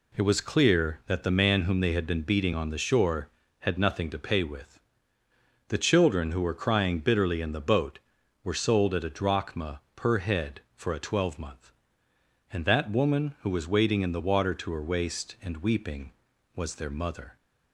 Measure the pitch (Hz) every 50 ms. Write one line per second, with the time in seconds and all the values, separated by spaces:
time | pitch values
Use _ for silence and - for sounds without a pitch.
0 | _ _ _ - 101 98 101 - - - - 160 147 113 92 85 80 80 80 -
1 | _ - 95 87 - 95 92 95 98 98 101 98 87 92 95 92 92 87 82 87
2 | 80 80 87 82 78 78 104 101 92 90 80 80 80 78 78 76 - - 135 120
3 | 98 85 82 78 73 _ _ _ _ _ _ _ - 101 87 87 101 98 - -
4 | 85 76 71 71 - - 110 98 87 73 73 71 - _ _ _ _ _ _ _
5 | _ _ _ _ _ _ _ _ _ _ _ _ _ _ 110 - - - - 175
6 | 175 147 98 90 85 80 82 92 90 85 78 - - 123 113 107 98 92 87 80
7 | 78 - 117 104 98 87 85 82 82 78 78 78 71 110 110 95 73 65 - -
8 | _ _ _ _ _ _ _ _ _ 92 90 - - - 117 104 101 98 92 87
9 | 82 82 78 - 95 98 98 98 - - - 87 78 76 71 - _ _ _ -
10 | - 120 117 101 87 107 104 87 76 71 69 - _ _ _ _ - 92 82 76
11 | - - 107 101 92 87 80 82 78 69 69 _ _ - _ _ _ _ _ _
12 | _ _ _ _ _ _ _ _ _ _ - 90 78 98 107 139 - 107 104 120
13 | 143 147 143 143 151 147 143 _ - 104 90 87 80 85 98 104 113 107 107 101
14 | 95 90 85 85 80 92 98 98 95 92 87 - - - 82 78 76 80 90 87
15 | 87 82 - - - - - _ - 92 82 78 80 113 113 107 - - 73 71
16 | 67 67 _ _ _ _ _ _ _ _ _ - 85 80 - - 82 73 71 76
17 | 87 87 80 - 76 - - _ _ _ _ _ _ _